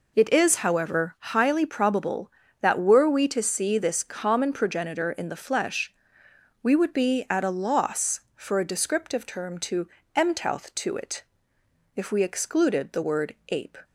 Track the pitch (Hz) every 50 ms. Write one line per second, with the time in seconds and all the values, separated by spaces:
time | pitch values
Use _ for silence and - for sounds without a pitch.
0 | _ _ _ 220 220 - - 311 339 339 - - - 180 175 165 165 - 180 165
1 | 165 170 - _ - - - 220 233 269 294 320 320 302 - - 202 214 202 190
2 | 165 165 - - 202 _ _ _ _ _ _ _ - 185 - - 180 190 220 254
3 | 302 311 285 277 277 277 - 247 214 - - - 196 196 214 220 180 165 170 -
4 | - _ - - - 208 220 240 269 285 277 - 226 190 - 175 170 165 160 165
5 | 165 170 - - 175 170 165 - - - 262 233 - - - - - - _ _
6 | _ _ _ _ - - _ _ _ _ _ _ - 233 277 311 349 330 - 277
7 | 254 254 262 254 - _ 190 190 190 190 185 185 190 214 277 269 - - - -
8 | - - - - _ _ _ _ - - 196 196 185 185 185 180 - - - 403
9 | - - - 233 - - - 180 180 180 175 175 - - 190 180 170 _ - _
10 | _ _ _ 285 330 349 330 - - - - - - - _ - - - - -
11 | - _ - - _ _ _ _ _ _ _ _ _ _ _ _ _ _ _ -
12 | 185 - 214 202 190 185 - - - - - 320 339 285 202 139 139 - - 165
13 | 160 156 151 151 151 147 - _ _ - 175 143 - - - - - _